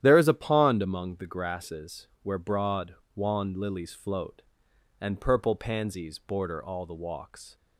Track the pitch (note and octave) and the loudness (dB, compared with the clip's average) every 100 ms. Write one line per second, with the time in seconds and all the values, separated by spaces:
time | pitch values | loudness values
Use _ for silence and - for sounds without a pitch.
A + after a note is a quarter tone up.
0 | C3+ D#3+ D#3 - - D3+ D3 A2+ F#2+ F#2+ | 10 8 8 2 2 6 6 4 0 -4
1 | F2+ F2+ F2+ F2+ F2 F2 - D#2+ D#2 - | -6 -10 -10 -6 -6 -6 -8 -12 -12 -18
2 | - _ G2 F#2+ F#2 G2+ G2+ G2 F2 E2+ | -20 _ -6 -6 -2 -2 0 -2 -6 -14
3 | _ - G2+ G#2 G2 F#2 G2+ F#2 E2+ - | _ -4 -2 0 -2 -4 -4 -4 -8 -10
4 | - F#2+ E2+ - _ _ _ _ _ _ | -4 -4 -4 -12 _ _ _ _ _ _
5 | G2+ F#2+ - B2 A2+ G#2+ A#2 A2 G#2+ F2+ | -6 -2 2 2 2 -2 -4 -4 -4 -6
6 | D#2+ D#2 - G2 F2+ E2 - F#2 E2+ E2 | -10 -12 -6 -4 -4 -6 -8 -10 -8 -10
7 | E2+ D#2+ - - - _ _ | -8 -10 -12 -20 -20 _ _